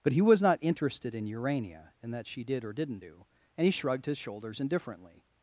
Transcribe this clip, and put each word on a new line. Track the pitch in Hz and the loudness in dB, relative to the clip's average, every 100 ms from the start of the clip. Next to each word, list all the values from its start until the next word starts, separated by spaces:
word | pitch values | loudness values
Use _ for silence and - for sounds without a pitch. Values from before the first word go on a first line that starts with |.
But | 147 | 2
he | 135 | 4
was | 214 214 | 6 8
not | 196 170 | 6 4
interested | 160 165 143 - 123 | 2 0 -2 -2 -8
in | 110 107 | -6 -6
Urania, | 113 131 143 101 80 80 _ | -4 -2 -2 -4 -12 -20 _
in | 117 | -10
that | 120 107 | -8 -10
she | - | -10
did | 117 131 | -4 -4
or | 113 | -4
didn't | 107 156 101 | -6 -6 -8
do; | 90 78 - _ _ - | -12 -20 -20 _ _ 2
and | |
he | 180 | 2
shrugged | 185 139 131 | 2 0 0
his | 147 143 | -2 -4
shoulders | - 104 113 110 | -6 -10 -10 -6
indifferently. | 139 175 127 90 90 85 _ _ | -2 -2 -4 -14 -16 -20 _ _